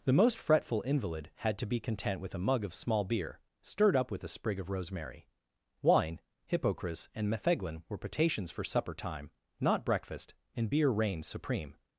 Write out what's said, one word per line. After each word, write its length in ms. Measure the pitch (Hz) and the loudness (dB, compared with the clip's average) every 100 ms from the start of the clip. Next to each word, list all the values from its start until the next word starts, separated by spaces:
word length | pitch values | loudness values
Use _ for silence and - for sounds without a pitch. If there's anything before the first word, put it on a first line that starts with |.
The 100 | - | 4
most 240 | 139 233 - | 6 6 2
fretful 440 | - 156 - 110 | 4 4 4 -2
invalid 480 | 120 143 98 80 76 | 0 0 0 -4 -6
had 240 | - 110 104 | -4 -2 -2
to 80 | 107 | -2
be 120 | 120 | -2
content 420 | - 110 117 98 | -2 -2 -2 -2
with 120 | 95 | -4
a 60 | 90 | -2
mug 260 | 101 131 | 0 0
of 80 | 101 | 0
small 300 | - - 110 | -4 0 0
beer, 360 | 95 110 76 - _ _ | 2 -2 -2 -8 _ _
stirred 340 | - - 208 | -14 2 4
up 140 | 139 120 | 4 0
with 140 | 98 | -4
a 40 | 87 | -4
sprig 320 | - 113 95 | -4 -2 -4
of 100 | 90 | -2
rosemary. 580 | 95 87 95 71 64 _ _ _ _ _ _ | -4 -2 -6 -6 -10 _ _ _ _ _ _
Wine, 360 | 143 165 82 82 _ _ | 4 4 2 -6 _ _
hippocras, 640 | _ 175 107 92 90 82 - | _ 0 0 0 -4 -4 -6
and 160 | - 104 | -4 -2
metheglin 540 | 110 170 156 87 80 - | 0 0 0 -2 -6 -8
were 120 | 101 | -8
potations 500 | 101 - 160 - 87 | -6 0 0 0 -6
for 140 | - | -6
supper 320 | - - - | -2 -2 -2
time, 340 | 82 92 76 76 _ _ _ | -6 -6 -6 -10 _ _ _
not 260 | 139 202 | 0 0
breakfast, 480 | 120 101 - 76 - _ _ | 0 -2 -2 -8 -8 _ _
and 160 | - 113 | -4 0
beer 200 | 147 147 | 2 2
reigned 360 | 104 107 85 78 | 4 0 0 -4
supreme. 500 | 87 - 110 76 - _ | -6 -4 -4 -4 -12 _